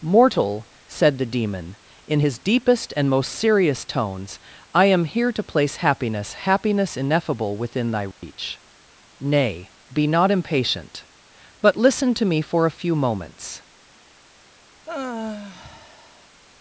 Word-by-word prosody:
"Mortal," 160 - +4 0.2
said 150 -5 +2
the 130 - -2
demon, 100 -7 -5 0.3
in 150 -1 +1
his 145 -5 0
deepest 245 +3 +2
and 140 -2 +1
most 135 0 0
serious 200 - +2
tones, 100 -6 -5 0.3
"I 185 +3 +6
am 190 -3 +5
here 235 +9 -1
to 215 - -4
place 145 -2 -1
happiness 115 -8 -1
happiness 200 - 0
ineffable 130 -7 -1
within 120 +1 -4
thy 105 -2 -2
reach. 95 -1 -10 0.6
Nay, 130 - -1 0.2
be 150 +1 +1
not 170 +5 +4
impatient: 165 - -1 0.6
but 210 - +6
listen 255 +1 +3
to 225 - 0
me 160 -5 +1
for 165 +1 0
a 160 - -1
few 170 -2 -2
moments. 115 - -4
150 Hz, 125 wpm, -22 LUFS, 120-190 Hz, 0.6 s, I